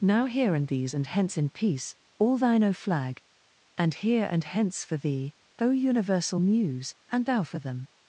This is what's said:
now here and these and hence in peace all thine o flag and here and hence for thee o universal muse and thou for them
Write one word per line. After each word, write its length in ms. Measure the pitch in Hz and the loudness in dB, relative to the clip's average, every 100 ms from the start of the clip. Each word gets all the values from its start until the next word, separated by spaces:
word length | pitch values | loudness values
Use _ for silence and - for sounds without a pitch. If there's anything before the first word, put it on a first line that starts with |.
now 220 | 190 214 | 4 2
here 300 | 254 247 240 | 0 0 2
and 120 | 156 143 | 2 0
these 280 | 135 127 | -2 -2
and 100 | 143 | -2
hence 320 | 135 196 190 - | -2 0 0 0
in 120 | 147 | -2
peace 460 | - 220 135 - - _ _ | 0 -2 0 -6 -16 _ _
all 220 | 220 254 | 2 4
thine 240 | 247 226 | 4 4
o 100 | 208 | 2
flag 480 | 185 - 160 131 131 _ _ _ _ _ - | 0 -2 -2 -2 -8 _ _ _ _ _ 0
and 160 | 170 | 0
here 340 | - 214 233 208 | 0 0 0 0
and 120 | 165 | -2
hence 400 | - 196 202 - | -2 -2 -2 -4
for 140 | - 151 | -6 -4
thee 380 | 147 135 139 _ _ - | -2 -4 -6 _ _ -2
o 100 | 240 | 0
universal 720 | 262 262 240 190 185 170 180 | 2 2 0 2 0 0 0
muse 560 | 185 226 185 127 131 - _ | 2 2 0 -2 -8 -16 _
and 140 | 247 | -2
thou 180 | 247 240 | 0 0
for 160 | 165 170 | -2 -6
them 300 | 135 127 131 _ | -6 -8 -10 _